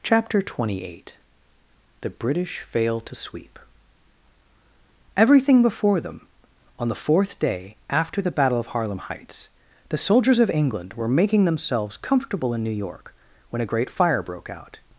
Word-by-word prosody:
CHAPTER 225 -2 +3
twenty 110 - -4
eight 90 -2 -13 0.8
THE - - -4
BRITISH 155 +9 -3
FAIL 115 0 -1
to - - -14
SWEEP - - -9 1.6
EVERYTHING 265 +4 +7
BEFORE 205 -5 +2
THEM - - -12 0.5
On 120 - -2
the 115 - -2
fourth 190 +6 +1
day 95 +4 -3
after 165 +7 -1
the 185 -2 -1
battle 130 -6 +2
of 115 - -8
Harlem 110 -5 -3
Heights - - -9 0.4
the - - -1
soldiers 245 +4 +5
of 235 -3 +5
England 115 - -2
were 115 -1 -4
making 195 - +4
themselves 125 - -1
comfortable 200 - -1
in 115 -1 -3
New 110 - -3
York 100 -4 -8 0.4
when 120 - -4
a 115 - -2
great 115 +4 -1
fire 175 -6 +2
broke 90 -1 -11
out. - - -14
135 Hz, 150 wpm, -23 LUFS, -, 1.6 s, EVERYTHING